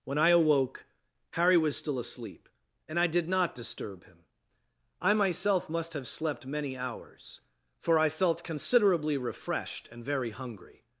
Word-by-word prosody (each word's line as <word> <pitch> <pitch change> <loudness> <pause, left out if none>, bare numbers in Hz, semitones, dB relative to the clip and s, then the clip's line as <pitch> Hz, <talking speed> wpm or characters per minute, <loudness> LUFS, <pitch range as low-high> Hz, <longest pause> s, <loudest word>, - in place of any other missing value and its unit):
When 140 - -4
I 160 +3 +5
awoke 155 -6 +3 0.5
Harry 175 +2 +4
was 155 -3 +1
still 140 -4 -2
asleep, 115 -3 -6 0.4
and 155 +2 -2
I 175 - +4
did 170 0 0
not 185 -2 +1
disturb 100 -6 -5
him. 85 -2 -25 0.8
I 185 +3 +4
myself 200 -2 +2
must 165 0 -2
have 140 -5 -4
slept 155 -4 0
many 140 -1 -4
hours, 125 -1 -9 0.4
for 165 -1 +2
I 155 0 +3
felt 165 +1 0
considerably 165 - +3
refreshed 125 -3 -4
and 120 0 -12
very 130 -3 -2
hungry. 115 -5 -11
155 Hz, 155 wpm, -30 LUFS, 130-170 Hz, 0.8 s, I